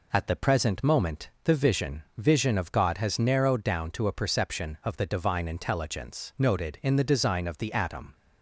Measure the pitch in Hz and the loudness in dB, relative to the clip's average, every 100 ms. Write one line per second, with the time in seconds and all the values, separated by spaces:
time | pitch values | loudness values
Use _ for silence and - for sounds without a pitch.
0 | _ 101 - 90 - 135 117 92 139 - | _ -2 0 0 2 4 2 0 2 2
1 | 87 73 - _ - 156 135 95 73 73 | 2 -4 -12 _ 0 2 2 2 -4 -8
2 | - - 104 151 135 101 87 113 92 82 | -12 0 2 4 4 0 0 2 2 0
3 | 110 - 117 135 135 123 104 85 82 - | -2 0 2 2 2 2 0 -2 -4 -2
4 | 107 - 98 - 101 - 78 76 113 - | -2 -2 -2 -2 -2 -4 -6 -6 -8 -4
5 | 90 98 98 90 85 82 - 92 76 - | -2 0 0 -2 -4 -4 -4 -4 -4 -8
6 | 60 - - - 131 92 80 - 135 139 | -10 -12 -14 0 0 2 -4 -4 0 0
7 | 135 143 120 90 87 82 110 113 87 80 | 2 2 2 0 -2 -4 -4 -2 -2 -6
8 | 71 - _ _ | -14 -20 _ _